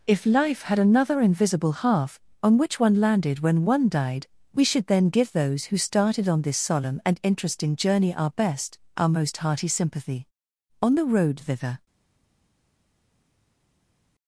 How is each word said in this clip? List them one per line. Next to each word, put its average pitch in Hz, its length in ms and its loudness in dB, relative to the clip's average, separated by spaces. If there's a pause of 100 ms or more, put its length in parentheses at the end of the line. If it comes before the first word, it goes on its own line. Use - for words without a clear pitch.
If 208 180 0
life 262 380 0
had 202 160 0
another 254 420 2
invisible 180 520 0
half, 160 460 -2 (220)
on 220 160 4
which 302 220 -2
one 208 200 4
landed 185 420 0
when 165 240 2
one 262 220 2
died, 135 380 -2 (260)
we 277 120 0
should 262 240 0
then 190 220 4
give 233 240 0
those 143 340 -2
who 196 120 -2
started 208 480 0
on 160 160 0
this 143 160 -4
solemn 135 460 -2
and 180 180 0
interesting 165 540 -2
journey 190 380 0
our 156 160 -2
best 165 480 -4 (200)
our 170 100 2
most 160 300 0
hearty 156 300 -2
sympathy 143 580 -6 (560)
on 247 140 2
the 330 100 0
road 180 340 0
thither. 127 400 -6 (2500)